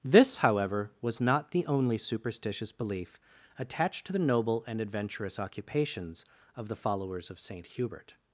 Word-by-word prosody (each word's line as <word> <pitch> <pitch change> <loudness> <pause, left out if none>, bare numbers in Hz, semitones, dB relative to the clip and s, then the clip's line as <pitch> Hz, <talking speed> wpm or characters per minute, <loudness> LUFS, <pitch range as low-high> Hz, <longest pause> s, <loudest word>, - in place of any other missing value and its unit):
This, 235 - +10
however, 105 0 +3
was 120 0 -2
not 145 +5 +3
the 175 -2 +2
only 130 -6 +3
superstitious 110 -2 -4
belief 100 -6 -6 0.4
attached - - -1
to 190 - -6
the 195 - +1
noble 115 -6 +3
and 110 -2 -5
adventurous 105 -1 -4
occupations 100 - -3 0.3
of 115 -2 -9
the 115 - -3
followers 95 -3 -3
of 95 - -13
Saint 90 -2 -8
Hubert. 125 -2 -6
110 Hz, 150 wpm, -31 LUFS, 100-125 Hz, 0.4 s, This